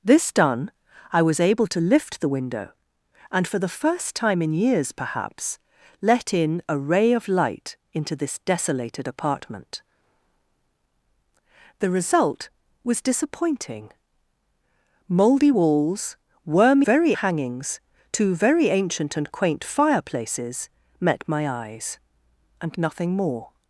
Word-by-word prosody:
This 270 +11 +6
done, - - +2 0.4
I 170 - +5
was 160 0 +3
able 215 +6 +3
to 180 - -3
lift 275 - +2
the 155 -4 0
window, 130 -2 -5 0.6
and 185 -2 +1
for 205 - -2
the 190 -2 -3
first 320 - -2
time 210 -6 +1
in 155 -1 -1
years, 235 +10 +1
perhaps, - - -6 0.4
let 225 +1 +2
in 165 -1 0
a 155 - -1
ray 175 +12 +3
of 235 -2 -1
light 185 -3 -1 0.2
into 155 0 -4
this 145 -3 -5
desolated 155 - -3
apartment. - - -6 2.0
The 195 - +1
result 185 - +1 0.3
was 240 -2 0
disappointing. 260 - -3 1.2
Mouldy 240 +11 +5
walls, 165 - +2 0.3
worm 220 - +6
very 285 +5 +5
hangings, 140 - -2 0.3
two 200 -5 +1
very 275 - +4
ancient 170 -6 -1
and 150 - -4
quaint 170 -7 -1
fireplaces, 125 - -1 0.3
met - - 0
my 150 -1 -1
eyes, 115 -4 -7 0.6
and 165 -2 -7
nothing 170 +3 -2
more. 155 - -3
180 Hz, 120 wpm, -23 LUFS, 150-230 Hz, 2.0 s, This